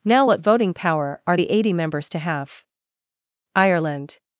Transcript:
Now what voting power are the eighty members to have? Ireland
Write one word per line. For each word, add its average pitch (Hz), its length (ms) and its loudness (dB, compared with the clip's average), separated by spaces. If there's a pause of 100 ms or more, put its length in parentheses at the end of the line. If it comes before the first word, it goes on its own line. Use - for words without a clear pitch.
Now 254 220 4
what 226 160 2
voting 208 340 2
power 151 540 -4
are 175 100 2
the 175 160 0
eighty 214 220 0
members 156 380 -4
to 175 80 -8
have? 151 460 -8 (880)
Ireland 160 640 0 (220)